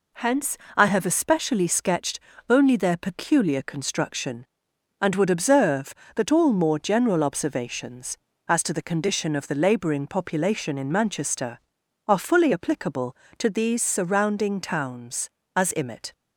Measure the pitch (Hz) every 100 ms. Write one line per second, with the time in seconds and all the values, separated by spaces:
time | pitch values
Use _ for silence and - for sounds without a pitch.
0 | _ - 240 269 - - - - 202 196
1 | 180 - - 320 - 220 175 - - 175
2 | - - _ - - 247 277 233 185 170
3 | 196 - - 302 185 135 - 143 - -
4 | 151 - 139 117 131 _ _ _ _ _
5 | 202 190 185 175 - 277 190 139 135 -
6 | - - 220 311 320 202 160 151 - 214
7 | 247 170 143 - 151 135 120 - 120 123
8 | - - _ _ - 170 - 160 - 165
9 | 139 - 160 147 - 143 180 214 170 147
10 | 139 190 180 160 175 214 - 139 135 180
11 | 220 - 143 - 123 117 _ _ _ _
12 | - 196 - 349 320 170 - 302 175 135
13 | 123 - _ _ 233 190 226 233 - -
14 | 175 196 208 208 208 196 - 165 135 123
15 | 120 - - _ _ 180 185 - 127 110
16 | - _ _